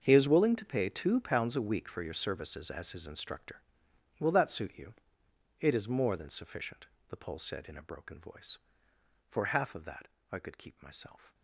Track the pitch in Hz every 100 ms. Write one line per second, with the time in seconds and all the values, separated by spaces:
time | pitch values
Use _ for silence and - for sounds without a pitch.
0 | - 139 139 160 220 226 - 113 92 -
1 | 180 247 - 127 117 131 104 104 - -
2 | 80 80 - 92 78 - 76 73 90 90
3 | 76 76 - - - - _ _ _ _
4 | _ _ 151 185 156 - 101 - 69 -
5 | _ _ _ _ _ _ 156 123 101 127
6 | 127 90 73 - - - - - - _
7 | _ - - 71 - 71 - 73 - 69
8 | - 76 - - - - _ _ _ _
9 | _ _ _ 120 101 139 - 82 78 -
10 | - _ _ - - - 78 - 69 -
11 | - - - _